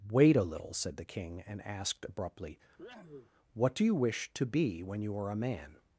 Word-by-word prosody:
"Wait 145 +7 +9
a - - +6
little,' 85 -4 -8
said - - -3
the - - -10
king, 85 +2 -9
and 100 +2 -11
asked, 100 -1 -4
abruptly, - - -9 1.0
"What 125 +3 +2
do 215 - +3
you 220 -2 +5
wish 120 -7 0
to 140 - 0
be 130 - 0
when 100 +2 -6
you 105 -1 -4
are 100 -1 -3
a 105 - -4
man?' 120 +3 -4
105 Hz, 200 wpm, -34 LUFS, 100-130 Hz, 1.0 s, Wait